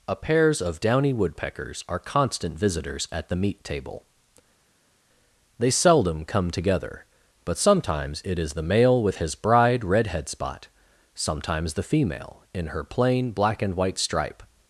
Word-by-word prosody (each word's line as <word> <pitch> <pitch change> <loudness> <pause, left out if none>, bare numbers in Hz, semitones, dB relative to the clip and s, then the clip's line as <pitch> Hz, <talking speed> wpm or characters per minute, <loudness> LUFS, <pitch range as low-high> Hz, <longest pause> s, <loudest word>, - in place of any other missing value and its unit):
A - - -2
pairs 155 -1 +3
of 85 -3 -4
downy 135 +7 +2
woodpeckers 115 - -5
are - - -4
constant 80 -2 -1
visitors 80 -8 -2
at - - -7
the - - -2
meat 95 0 -3
table. 70 -2 -9 1.5
They 125 - +3
seldom 120 - +5
come 90 -3 -1
together, - - -2 0.4
but - - -3
sometimes 80 - +2
it 90 -2 -3
is 80 -3 -4
the 80 - -6
male 120 +8 +5
with 95 -3 0
his 80 -3 -4
bride 120 +6 +4
red 105 +5 +2
head 80 -7 -6
spot, - - -8 0.5
sometimes 80 0 -3
the - - -4
female, 150 -2 -2
in 85 -3 -5
her 75 0 -7
plain 125 - 0
black 105 +1 0
and 95 -4 -2
white 95 0 -1
stripe. - - -2
95 Hz, 155 wpm, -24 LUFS, 80-125 Hz, 1.5 s, seldom